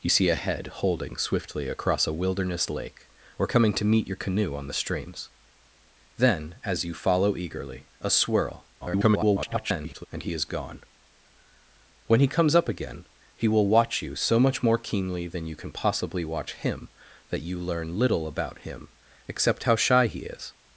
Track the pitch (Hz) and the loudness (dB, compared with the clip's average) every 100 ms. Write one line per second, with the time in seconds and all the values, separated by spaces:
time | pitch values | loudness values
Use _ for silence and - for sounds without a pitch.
0 | - - 90 80 - 82 - - 98 85 | 0 2 2 2 -2 -4 -6 -2 0 0
1 | 71 - - 92 - 78 67 - - 78 | -4 -6 -2 -2 -2 -6 -4 -2 0 2
2 | - 80 92 92 92 87 - 73 58 - | 0 0 0 0 -2 -2 -2 -4 -6 -12
3 | - _ - - 98 120 110 101 104 110 | -20 _ -20 -4 2 4 4 4 4 2
4 | - 95 - 95 90 71 71 - - 82 | 2 -4 -2 0 0 -2 -6 -6 -4 -4
5 | 80 - - _ _ _ _ _ _ _ | -6 -12 -16 _ _ _ _ _ _ _
6 | _ - 123 85 78 85 107 90 85 82 | _ 2 2 2 -4 -8 -4 -2 -2 -2
7 | 101 92 101 90 87 - 69 65 - _ | 2 4 4 0 -4 -6 -8 -12 -16 _
8 | 101 - - 110 73 - - _ 82 98 | -2 0 2 2 0 -6 -18 _ -4 2
9 | 107 98 104 98 78 - - 82 73 - | 4 6 4 2 0 -4 -2 -4 -4 -10
10 | - 78 - 80 - 82 67 - - _ | -10 -8 -6 -4 -4 -6 -6 -12 -18 _
11 | _ _ _ _ _ _ _ _ _ _ | _ _ _ _ _ _ _ _ _ _
12 | - 117 135 - 160 160 143 90 67 60 | 2 4 4 4 4 4 2 -6 -8 -10
13 | - _ _ _ 113 110 101 110 117 - | -16 _ _ _ 2 4 6 4 4 -4
14 | 73 71 - 113 131 - 117 113 - 101 | -6 -4 2 4 4 4 2 2 0 -2
15 | 95 90 87 85 80 78 85 - 107 - | -2 -4 -4 -4 -6 -6 -10 -2 -2 -2
16 | 85 90 80 80 - - 131 71 - _ | -4 -4 -2 -4 -6 -4 -4 -4 -10 _
17 | - - _ 82 80 90 87 85 82 87 | -20 -20 _ -6 -4 -4 -2 -2 -2 0
18 | 127 90 78 78 76 - - 69 - _ | 2 2 -2 -4 -6 -8 -10 -10 -14 _
19 | _ - - - - - - 113 - 127 | _ -18 -12 -2 -2 0 0 0 4 4
20 | 120 - - - - _ _ | 4 -2 -8 -10 -14 _ _